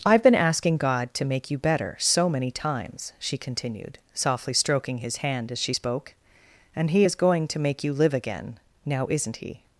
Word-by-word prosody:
"I've 225 +2 +6
been 260 - +10
asking 165 -4 +3
God 125 -4 -1
to 145 - -2
make 130 0 -4
you 145 - -3
better 160 +1 0
so 175 +1 +5
many 130 -7 -2
times," 135 -2 -6
she 140 - -3
continued, 120 -4 -8 0.2
softly 130 0 -1
stroking 130 +1 +2
his 120 -1 -5
hand 125 -5 -4
as 120 - -5
she 130 - 0
spoke, 125 +2 -4 0.6
"and 160 0 -1
He 200 +2 +6
is 180 -2 +4
going 175 -3 +3
to 155 - -4
make 145 -2 -2
you 145 -1 -2
live 155 +1 +3
again; 120 -2 -6 0.3
now 135 -3 -2
isn't 140 -8 -2
He? - - -13
140 Hz, 195 wpm, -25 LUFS, 125-160 Hz, 0.6 s, been